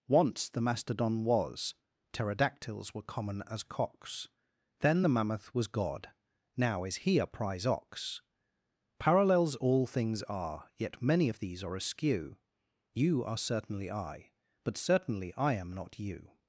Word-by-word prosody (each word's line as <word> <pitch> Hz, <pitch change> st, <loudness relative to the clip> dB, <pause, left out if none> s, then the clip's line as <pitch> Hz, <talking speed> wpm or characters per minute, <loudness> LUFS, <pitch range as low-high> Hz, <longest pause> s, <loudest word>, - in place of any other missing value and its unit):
Once -, -, +5 dB
the 120 Hz, -, -3 dB
mastodon 115 Hz, -1 st, 0 dB
was: 115 Hz, 0 st, +1 dB, 0.4 s
pterodactyls 105 Hz, 0 st, -1 dB
were 105 Hz, -, -7 dB
common 100 Hz, -1 st, -6 dB
as 110 Hz, -1 st, -5 dB
cocks: -, -, -5 dB, 0.5 s
Then 160 Hz, +6 st, +5 dB
the 175 Hz, -, +6 dB
mammoth 110 Hz, -4 st, 0 dB
was 120 Hz, -3 st, +1 dB
God: -, -, -4 dB, 0.4 s
now 115 Hz, -7 st, +1 dB
is 95 Hz, -, -2 dB
He 185 Hz, -4 st, +4 dB
a -, -, +1 dB
prize 95 Hz, -5 st, -4 dB
ox. -, -, -2 dB, 0.8 s
Parallels 175 Hz, -3 st, +6 dB
all 130 Hz, +1 st, +4 dB
things 110 Hz, -4 st, -1 dB
are: 90 Hz, -7 st, -6 dB
yet -, -, -6 dB
many 155 Hz, +2 st, +5 dB
of 115 Hz, -, -2 dB
these 90 Hz, -2 st, -7 dB
are 95 Hz, -1 st, -5 dB
askew: 95 Hz, -, -1 dB, 0.6 s
You 140 Hz, 0 st, +3 dB
are 115 Hz, +1 st, -4 dB
certainly 105 Hz, -5 st, -2 dB
I: 95 Hz, -7 st, -8 dB, 0.3 s
but -, -, -3 dB
certainly 120 Hz, -, +1 dB
I 140 Hz, +3 st, +2 dB
am 90 Hz, -4 st, -6 dB
not 95 Hz, -2 st, -11 dB
you. 100 Hz, -5 st, -9 dB
110 Hz, 145 wpm, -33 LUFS, 100-130 Hz, 0.8 s, the